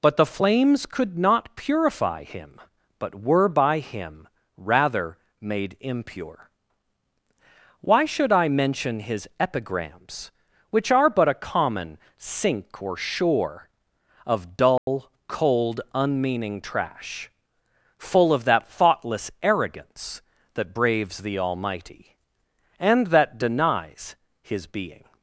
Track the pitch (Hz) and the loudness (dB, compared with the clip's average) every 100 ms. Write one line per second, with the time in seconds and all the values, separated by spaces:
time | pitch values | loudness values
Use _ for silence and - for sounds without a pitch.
0 | 151 147 156 - 196 226 269 285 - - | 4 4 0 2 2 4 4 2 0 -4
1 | 226 170 185 226 - - - 302 320 - | -4 0 2 2 -2 -10 -2 0 0 0
2 | 95 82 73 95 73 69 - _ _ _ | -4 -4 -12 -14 -16 -20 -20 _ _ _
3 | 104 98 113 170 196 151 139 156 135 113 | -10 -6 2 4 4 4 2 2 -4 -10
4 | 85 78 78 _ _ - 95 123 147 113 | -10 -14 -20 _ _ -12 2 2 4 0
5 | 85 - _ _ 104 104 98 - 135 123 | -4 -10 _ _ -6 -4 -6 -8 -8 -8
6 | 117 95 80 80 - _ _ _ _ _ | -8 -12 -12 -14 -20 _ _ _ _ _
7 | _ _ _ _ _ _ _ _ - 226 | _ _ _ _ _ _ _ _ 2 4
8 | 311 - 269 190 165 139 135 135 131 113 | 4 0 2 4 4 2 0 -2 -6 -6
9 | 104 107 - _ - 135 104 92 80 82 | -6 -6 -8 _ -4 -4 -4 -6 -6 -14
10 | - - - _ _ _ _ 220 - 254 | -18 -16 -16 _ _ _ _ -2 2 4
11 | 294 - 147 135 - 180 143 104 82 78 | 4 4 4 2 -2 0 0 -2 -8 -14
12 | _ _ - - 208 110 - - 98 90 | _ _ -14 -2 -2 -2 -6 -12 -8 -6
13 | - - 175 135 82 76 - _ _ _ | -8 -2 0 2 0 -6 -20 _ _ _
14 | _ _ - 113 87 90 127 127 - 135 | _ _ -4 -2 -4 2 2 2 -2 -8
15 | - _ - - 156 123 117 117 - 131 | -10 _ -12 -2 2 2 0 -4 -6 -2
16 | 139 139 131 123 107 101 - 107 87 - | 0 0 -2 -2 -6 -8 -6 -6 -6 -10
17 | - - - _ _ _ _ _ _ _ | -16 -16 -16 _ _ _ _ _ _ _
18 | - 190 170 143 117 113 - - 170 - | 0 4 4 2 2 2 0 2 2 2
19 | 120 110 - - 190 208 101 76 - - | -4 -6 -8 -4 0 0 -2 -8 -20 -16
20 | - - _ _ _ - 90 104 120 110 | -16 -16 _ _ _ -8 -6 0 0 2
21 | 98 - 101 95 90 90 98 92 - - | -4 -8 -8 -4 -4 -4 -6 -8 -12 -20
22 | _ _ _ _ _ _ _ _ 185 240 | _ _ _ _ _ _ _ _ 2 2
23 | 196 160 139 113 120 120 160 107 80 - | 4 2 2 -2 -2 0 0 0 -6 -18
24 | - - _ _ - 104 85 104 87 73 | -20 -20 _ _ -8 -8 -6 -10 -10 -14
25 | _ _ | _ _